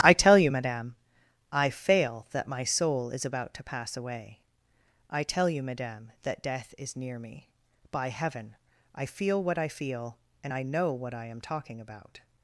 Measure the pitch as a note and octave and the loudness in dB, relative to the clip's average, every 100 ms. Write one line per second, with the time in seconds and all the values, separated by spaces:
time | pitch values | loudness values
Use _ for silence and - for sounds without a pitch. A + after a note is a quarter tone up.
0 | D#3+ F3+ G3 G3+ D#3 C3 B2+ A#2+ A#2 A#2+ | 10 10 10 10 8 2 -2 -4 -8 -14
1 | _ _ _ _ _ C#3+ C#3+ - - G3 | _ _ _ _ _ 0 0 0 4 4
2 | B2+ A#2 - C#3 - C3 B2 - E3+ C3+ | 4 -2 -6 -6 -4 -4 -2 0 2 0
3 | A#2+ B2+ C3+ B2+ A#2+ - - C3 A#2 C3 | -2 -4 -4 -4 -6 -10 -10 -8 -8 -8
4 | B2 A#2 G#2 A2 _ _ _ _ _ _ | -8 -8 -10 -20 _ _ _ _ _ _
5 | _ D3 D3 F#3 F3+ D3+ C3 B2 B2 A2 | _ -4 -2 2 2 0 -4 -6 -8 -10
6 | A2+ _ C#3 - C#3 B2+ A#2 - C3+ B2+ | -16 _ -6 -4 -4 -6 -8 -12 -10 -8
7 | B2+ A#2+ A2+ C#3+ _ _ _ _ - D3 | -8 -8 -12 -16 _ _ _ _ -8 -4
8 | C3 A2+ D#3+ B2+ G#2+ - _ _ _ - | -4 -2 -4 -4 -12 -18 _ _ _ -8
9 | C#3 - G3 G3 F3+ E3+ D#3 - C#3 B2 | -8 -2 0 2 2 0 -2 -4 -6 -4
10 | A#2+ - _ _ C#3+ C3 C3 D#3 F3+ B2+ | -8 -12 _ _ -6 -4 -2 0 0 -2
11 | B2 A#2+ A#2 A#2 - D#3 - A2+ A2 G#2+ | -6 -8 -10 -12 -6 -6 -6 -14 -14 -16
12 | - - _ _ | -18 -20 _ _